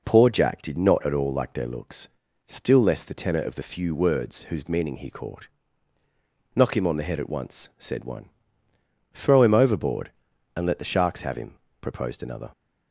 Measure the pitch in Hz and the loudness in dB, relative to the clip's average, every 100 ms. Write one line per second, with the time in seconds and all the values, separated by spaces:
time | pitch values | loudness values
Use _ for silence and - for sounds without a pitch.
0 | - 110 123 110 67 50 - 73 95 87 | 6 6 6 4 0 -2 -8 0 2 2
1 | 71 71 69 67 64 65 60 60 - - | 2 -2 -2 -4 -6 -6 -6 -8 -10 -14
2 | - _ _ _ _ - - 135 101 78 | -14 _ _ _ _ -6 4 4 4 0
3 | - - 95 82 - - - - 90 78 | -4 -6 -2 -2 -4 -8 -12 -6 -4 0
4 | 87 71 58 - - 82 - 82 78 64 | 0 0 -4 -10 -8 -8 -4 -4 -4 -8
5 | - - 53 - - _ _ _ _ _ | -12 -12 -12 -14 -20 _ _ _ _ _
6 | _ _ _ _ _ - 123 107 90 78 | _ _ _ _ _ 2 2 2 -2 -2
7 | 78 76 - 73 62 - - _ - 58 | -4 -6 -4 -6 -6 -8 -10 _ -8 -8
8 | 60 57 52 _ _ _ _ _ _ _ | -8 -12 -14 _ _ _ _ _ _ _
9 | _ - - 135 117 107 131 98 67 53 | _ -4 4 6 8 6 4 2 -2 -4
10 | - _ _ _ _ - 87 - - 95 | -8 _ _ _ _ -4 -2 -2 0 0
11 | 90 - 71 60 53 - _ _ - - | 0 -2 -6 -8 -10 -16 _ _ -12 -6
12 | 62 58 60 57 53 _ _ _ _ | -8 -6 -12 -10 -12 _ _ _ _